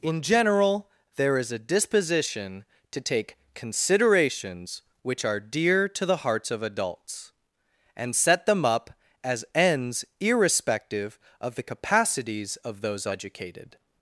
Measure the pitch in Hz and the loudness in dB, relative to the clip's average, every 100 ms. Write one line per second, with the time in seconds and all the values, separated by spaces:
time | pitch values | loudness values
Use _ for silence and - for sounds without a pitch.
0 | 160 160 143 226 220 202 196 202 - _ | -2 -2 2 4 4 4 4 2 -6 _
1 | _ - 139 135 117 117 113 185 - 214 | _ 0 2 2 -2 -8 -2 0 2 0
2 | 165 170 139 107 98 95 - _ _ 143 | 2 -2 -2 -6 -10 -12 -18 _ _ -10
3 | - 120 104 - _ - 117 - - 196 | -2 -2 -2 -14 _ -14 -8 -4 2 4
4 | 226 190 143 - 98 87 87 - _ _ | 6 4 4 0 -10 -10 -12 -14 _ _
5 | 123 127 113 104 107 143 165 190 196 - | -6 -2 -2 -4 -4 0 2 2 0 -2
6 | 180 175 131 113 - 113 107 101 92 - | 0 0 0 -2 -2 -4 -4 -4 -6 -6
7 | - - - _ _ _ _ _ _ - | -14 -16 -16 _ _ _ _ _ _ -8
8 | 123 117 - 170 - 202 127 117 - - | -4 0 4 4 4 2 2 0 -4 -20
9 | _ _ 127 120 - 156 180 147 123 120 | _ _ -4 -4 -2 2 4 2 -2 -6
10 | - _ 202 240 180 - - 110 _ 107 | -10 _ 0 4 4 2 0 -2 _ -6
11 | 104 - _ _ 123 120 - 127 - 214 | -6 -10 _ _ -8 -8 -10 -10 2 2
12 | 226 - 117 107 101 - 123 98 104 101 | 2 -2 -4 -6 -6 -8 -10 -6 -6 -4
13 | 101 95 98 - 92 - - - _ _ | -4 -6 -8 -10 -12 -12 -20 -20 _ _